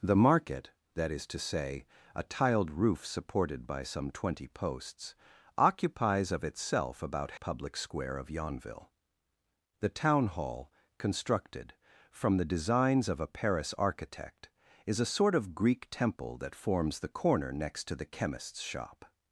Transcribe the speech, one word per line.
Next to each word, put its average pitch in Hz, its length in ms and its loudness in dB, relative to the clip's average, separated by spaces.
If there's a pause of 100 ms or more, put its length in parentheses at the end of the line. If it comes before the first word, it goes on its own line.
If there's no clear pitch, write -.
The 98 120 6
market, 104 560 4 (240)
that 80 160 0
is 71 160 -6
to - 100 -8
say, 69 480 -4 (300)
a - 80 -4
tiled 110 480 2
roof 90 340 2
supported 73 640 -2
by 67 160 -6
some 69 260 -4
twenty 71 380 -4
posts, - 680 -8 (460)
occupies 113 720 2
of 80 120 -2
itself 76 600 -2
about 71 360 -6
public - 420 -6
square 67 400 -6
of 67 120 -8
Yonville. 76 640 -8 (880)
The 104 100 0
town 147 380 4
hall, 67 460 -4 (260)
constructed - 760 -2 (360)
"from 98 280 2
the 90 60 2
designs 113 640 4
of 80 120 -2
a 78 80 -2
Paris 92 460 -2
architect," - 760 -4 (340)
is 104 140 0
a 120 80 2
sort 202 300 2
of 98 180 0
Greek 120 380 2
temple 64 460 -2
that - 180 -8
forms 85 420 0
the - 100 -6
corner 82 440 2
next 73 340 -4
to - 80 -4
the 76 120 -6
chemist's - 560 -6
shop. - 500 -10 (180)